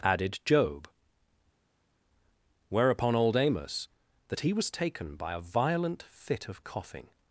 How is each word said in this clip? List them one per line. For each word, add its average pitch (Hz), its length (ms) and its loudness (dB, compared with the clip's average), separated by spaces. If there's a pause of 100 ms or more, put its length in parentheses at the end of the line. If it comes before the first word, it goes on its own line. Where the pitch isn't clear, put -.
added 95 420 2
Job; 78 420 2 (1800)
whereupon 120 440 2
Old 117 220 4
Amos 127 540 0 (380)
that - 140 -6
he 180 120 0
was 214 160 -2
taken 82 460 -6
by 80 180 -6
a 85 80 -6
violent 165 640 0
fit - 460 -8
of - 140 -14
coughing. - 460 -10 (220)